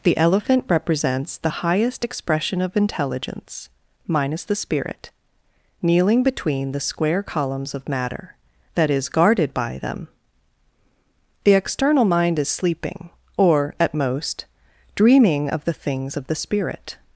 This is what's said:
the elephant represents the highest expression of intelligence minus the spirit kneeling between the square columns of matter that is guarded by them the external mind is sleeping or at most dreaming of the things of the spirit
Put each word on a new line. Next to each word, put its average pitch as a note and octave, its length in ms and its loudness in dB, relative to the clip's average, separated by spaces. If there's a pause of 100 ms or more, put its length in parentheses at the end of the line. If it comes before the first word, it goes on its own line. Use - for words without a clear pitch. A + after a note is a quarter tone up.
the - 140 2
elephant G3+ 500 2
represents D3 680 -2
the - 240 -4
highest G#3 440 0
expression F3+ 580 -4
of F#3 160 -2
intelligence - 920 -4 (380)
minus D3+ 380 -2
the G3+ 100 -2
spirit - 560 -6 (720)
kneeling F#3 420 4
between C#3 480 -2
the C#3+ 80 -6
square D#3+ 420 -2
columns C#3 540 -6
of C3+ 140 -8
matter B2+ 480 -6 (380)
that D#3 160 2
is C3+ 180 0
guarded F3 460 2
by B2+ 240 -4
them - 300 -8 (1400)
the G3+ 100 8
external C4+ 500 2
mind E3+ 340 2
is C#3+ 120 -2
sleeping - 580 -4 (300)
or D3+ 420 4
at E3 140 0
most C#3 500 -4 (500)
dreaming G3+ 540 6
of - 160 -2
the E3 80 0
things C3+ 420 -4
of C#3 120 -6
the D#3+ 80 -2
spirit - 640 -6 (160)